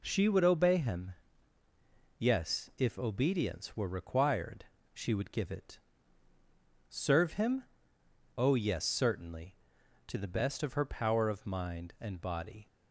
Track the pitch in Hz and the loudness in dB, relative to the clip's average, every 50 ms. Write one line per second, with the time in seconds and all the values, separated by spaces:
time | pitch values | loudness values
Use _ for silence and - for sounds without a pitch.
0 | - - - 190 196 214 202 190 175 175 180 156 175 180 185 180 143 120 92 87 | -6 -2 2 2 2 4 6 6 6 6 6 6 6 4 4 4 2 0 -2 -2
1 | 92 95 92 - _ _ _ _ _ _ _ _ _ _ _ _ _ _ _ - | -6 -8 -12 -16 _ _ _ _ _ _ _ _ _ _ _ _ _ _ _ -20
2 | _ _ _ _ 113 120 117 87 80 - - - - - - - 131 120 - - | _ _ _ _ 2 2 2 2 0 -2 -6 -6 -6 -10 -2 0 0 0 0 -2
3 | 127 113 98 101 131 170 196 185 127 87 - - - - - 113 104 87 92 92 | -4 -2 0 0 0 2 2 0 0 -2 -4 -6 -12 -10 -4 -4 -4 -2 -2 -6
4 | - - - 127 139 147 127 92 82 - - - - - _ _ _ _ _ - | -6 -2 0 2 2 2 2 0 -2 -6 -10 -14 -18 -20 _ _ _ _ _ -6
5 | - - 110 98 98 - - 117 95 - - - - - - - _ _ _ _ | -2 0 0 0 -2 -4 -2 -4 -4 -2 -6 -10 -10 -16 -20 -20 _ _ _ _
6 | _ _ _ _ _ _ _ _ _ _ _ _ _ _ _ _ _ _ - - | _ _ _ _ _ _ _ _ _ _ _ _ _ _ _ _ _ _ -12 -6
7 | - - 135 160 175 160 - - 214 240 262 262 - _ _ _ _ _ _ _ | 2 4 4 4 4 2 0 -2 0 0 0 -2 -6 _ _ _ _ _ _ _
8 | _ _ _ _ _ _ _ - 123 139 139 120 104 104 90 76 - - - - | _ _ _ _ _ _ _ 0 2 2 2 2 2 0 0 0 -2 -4 -2 2
9 | 131 120 107 - 87 85 82 82 82 92 _ _ _ _ _ _ _ _ _ _ | 2 0 0 -2 -6 -10 -8 -10 -10 -12 _ _ _ _ _ _ _ _ _ _
10 | _ - - 107 98 92 90 - 117 139 - - - 135 - 143 147 - - - | _ -8 -6 -6 -6 -2 -2 0 0 0 -2 -4 -6 -2 -2 -2 -2 -2 -4 -2
11 | 117 110 113 113 110 107 104 98 - 98 95 92 90 87 85 85 87 85 - - | 0 2 4 4 2 2 0 -4 -4 -6 -4 -4 -4 -4 -6 -6 -8 -10 -12 -10
12 | - 104 95 85 - 92 87 85 85 87 - 107 104 _ _ _ _ _ | -8 -8 -8 -6 -4 -4 -4 -4 -6 -8 -12 -16 -18 _ _ _ _ _